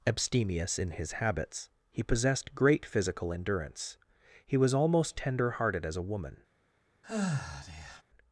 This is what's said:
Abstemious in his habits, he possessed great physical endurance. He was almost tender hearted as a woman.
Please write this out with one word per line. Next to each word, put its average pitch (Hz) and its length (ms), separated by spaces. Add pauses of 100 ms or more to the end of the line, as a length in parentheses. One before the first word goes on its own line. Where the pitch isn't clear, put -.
Abstemious 98 720
in 90 120
his 80 220
habits, - 560 (220)
he - 100
possessed 131 540
great 143 300
physical 90 460
endurance. 87 680 (480)
He 139 120
was 131 160
almost 160 420
tender 127 360
hearted 95 340
as 78 100
a 90 60
woman. 90 360 (1900)